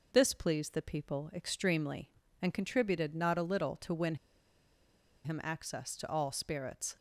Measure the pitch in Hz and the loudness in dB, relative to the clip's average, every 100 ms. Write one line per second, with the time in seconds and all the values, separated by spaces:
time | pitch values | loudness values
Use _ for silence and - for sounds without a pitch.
0 | _ 240 269 - 175 156 151 160 - 151 | _ 6 6 2 0 0 0 -4 -4 -6
1 | - 143 151 175 - - 190 160 147 139 | -2 -4 -4 -8 -6 0 4 4 2 -4
2 | - _ _ _ 185 - 190 262 214 170 | -10 _ _ _ -2 -2 0 2 2 2
3 | 156 160 170 170 170 196 147 - - 160 | 0 0 2 2 0 0 0 -4 -4 0
4 | 165 156 _ _ _ _ _ _ _ _ | 0 -2 _ _ _ _ _ _ _ _
5 | _ _ 143 156 - 165 - 123 135 - | _ _ -6 -4 -4 -6 -6 -8 -8 -8
6 | - 156 143 - - 147 131 - - - | -2 0 0 -4 -4 -4 -6 -6 -8 -6